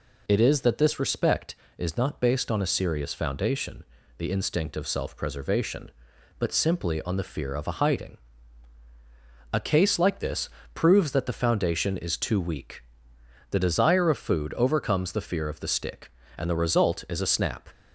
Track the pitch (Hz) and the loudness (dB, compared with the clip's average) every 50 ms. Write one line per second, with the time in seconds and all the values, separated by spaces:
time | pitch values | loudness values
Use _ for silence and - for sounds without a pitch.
0 | _ _ _ _ - - 104 98 117 131 151 143 - 123 - - 151 147 - - | _ _ _ _ 0 2 4 6 6 4 4 4 2 0 2 4 0 0 2 0
1 | 139 - - - - 160 117 - - - - _ - _ _ - 87 85 - - | -4 -4 -2 0 2 2 2 0 -2 -12 -20 _ -20 _ _ -4 -4 -2 0 0
2 | 123 143 135 - - 120 131 135 - - 113 104 95 - - - 95 87 80 73 | -2 -2 0 0 2 2 2 0 -2 -2 0 0 0 -2 0 0 0 0 0 -2
3 | 71 - - - 85 71 69 69 90 113 135 131 - - 69 - - - - - | -4 -6 -4 -4 -4 -4 -2 -2 -2 -2 -2 -4 -6 -10 -10 -14 -16 -20 -20 -20
4 | _ _ - - 87 73 95 98 92 - - 85 80 76 - 78 73 - - 71 | _ _ -8 -6 -4 -2 -2 -2 -2 -2 -2 -4 -4 -2 -6 -6 -6 -4 -4 -4
5 | 67 - - - - 76 69 71 69 - 101 117 117 - - 62 50 50 - - | -4 -6 -6 -6 -6 -6 -4 -4 -2 0 0 0 -2 -4 -8 -10 -12 -14 -18 -20
6 | - - _ - - _ _ - 120 - - - - 160 175 175 - 87 80 78 | -20 -20 _ -20 -20 _ _ -4 -4 -2 -2 0 0 0 0 0 0 -2 -2 -2
7 | - 87 95 95 95 - - - 69 67 69 76 82 87 87 - 143 151 143 - | -2 -2 -2 -2 -4 -4 -6 -6 -4 -4 -4 -4 -4 -4 -2 0 0 0 0 -2
8 | - - - - - - - - - - - - - - - - - - - - | -6 -12 -14 -20 -20 -20 -20 -20 -20 -20 -20 -20 -20 -20 -20 -20 -20 -20 -20 -20
9 | - - - - - - - - - - - 110 - - - 151 190 202 - - | -20 -20 -20 -20 -20 -20 -20 -20 -8 -2 -2 -2 0 4 4 4 4 4 4 2
10 | 170 196 190 - 85 71 69 - - - - - - - - - - 165 185 208 | 2 2 2 0 -4 -4 -2 -4 -6 -10 -12 -20 -20 -16 -6 2 6 6 6 6
11 | 170 139 - 135 - - 117 - - 120 117 101 92 85 85 - - 98 98 - | 4 4 0 0 0 0 -4 0 2 2 2 2 2 0 0 0 0 -2 -2 -2
12 | - 87 - - - - 110 101 85 87 80 67 - - - - - - - - | -4 -6 -4 -4 0 0 0 0 2 0 -4 -4 -6 -12 -20 -20 -20 -20 -20 -20
13 | - - - - - - - - - _ - - - 90 82 - 113 147 180 185 | -20 -20 -20 -20 -20 -20 -20 -20 -8 _ 0 2 2 2 2 4 4 4 4 2
14 | 180 170 143 - - - 98 78 73 73 - - 120 131 151 151 - - 101 92 | 2 0 0 -2 0 0 0 0 0 -4 -2 0 0 0 0 -2 0 0 0 0
15 | 92 - - 104 - - 90 80 78 76 73 - - - - - - - - - | 0 -2 -4 -6 -4 -4 -4 -2 -2 -4 -6 -6 -6 -4 -4 -4 -4 -8 -10 -10
16 | - - _ - - - - - - 87 85 82 85 85 - 175 180 90 82 - | -20 -20 _ -20 -20 -20 -10 -6 -2 -2 0 0 0 2 4 4 4 2 0 -2
17 | - - 85 85 95 - - - 101 76 60 - _ - - - - _ | -6 -6 -4 -4 -2 -2 0 0 -2 -2 -4 -8 _ -20 -20 -20 -20 _